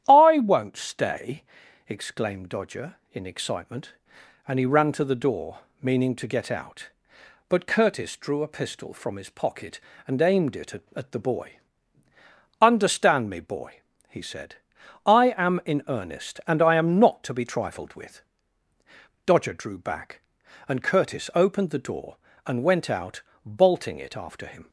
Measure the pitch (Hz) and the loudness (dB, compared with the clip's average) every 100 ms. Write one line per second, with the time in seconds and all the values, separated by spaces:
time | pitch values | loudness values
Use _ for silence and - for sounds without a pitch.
0 | - 277 320 311 214 151 104 - - - | 10 10 10 6 4 2 0 -12 -14 -4
1 | 104 78 113 147 _ - - _ - 104 | -4 -4 -10 -12 _ -20 -20 _ -12 -10
2 | - - 107 98 90 104 92 101 147 - | -10 -6 -6 -6 -10 -10 -8 -12 -14 -16
3 | _ 117 92 - - 92 87 123 - _ | _ -12 -12 -10 -6 -6 -8 -12 -14 _
4 | _ - - _ - 131 127 147 151 143 | _ -20 -20 _ -6 -2 4 4 4 0
5 | 139 123 139 98 78 - _ _ 131 131 | -2 0 0 -2 -8 -14 _ _ -2 0
6 | 127 120 113 123 - 104 64 - - _ | 0 -2 -4 -6 -4 -8 -8 -20 -20 _
7 | _ - - _ _ 180 - - 220 - | _ -20 -20 _ _ -2 0 2 2 0
8 | 85 - - 147 151 - 143 - - - | -10 -10 -6 -4 -4 -6 -8 -8 -14 -10
9 | - 98 92 - 139 - 95 - _ - | -10 -10 -14 -6 -6 -6 -16 -16 _ -18
10 | - 131 170 196 151 - 71 104 _ - | -6 2 2 4 0 -4 -12 -14 _ -14
11 | 127 117 127 110 - - _ _ _ _ | -8 -6 -4 -4 -8 -20 _ _ _ _
12 | _ _ - _ _ _ 226 233 190 - | _ _ -20 _ _ _ 6 6 2 4
13 | 190 143 107 87 82 78 - - _ _ | 4 4 0 -8 -8 -10 -10 -18 _ _
14 | _ 101 82 71 69 - _ _ - - | _ -14 -12 -14 -16 -20 _ _ -20 -4
15 | - 226 254 208 180 180 - 147 - 123 | 4 6 6 2 0 0 -2 -4 -2 -6
16 | 90 69 - - - 160 165 165 165 180 | -6 -12 -14 -12 -2 2 4 4 4 6
17 | 226 - - 123 117 120 92 - 73 - | 4 4 -10 -8 -4 -4 -6 -8 -14 -16
18 | - - _ _ _ _ _ _ _ - | -18 -20 _ _ _ _ _ _ _ -20
19 | _ _ - 170 - 90 110 95 107 80 | _ _ 2 2 2 -10 -12 -10 -8 -8
20 | - - _ _ _ - - 131 - 190 | -10 -20 _ _ _ -20 -6 -4 2 2
21 | 156 131 - 175 196 196 185 147 - 78 | 2 -6 -2 2 2 2 -2 -4 -6 -10
22 | - - _ _ - 120 147 180 - 101 | -10 -18 _ _ -6 0 2 2 0 -6
23 | 90 - _ _ - 107 185 175 - 76 | -6 -14 _ _ -18 4 4 4 -6 -10
24 | 67 - 85 - - - - | -12 -12 -14 -14 -16 -16 -20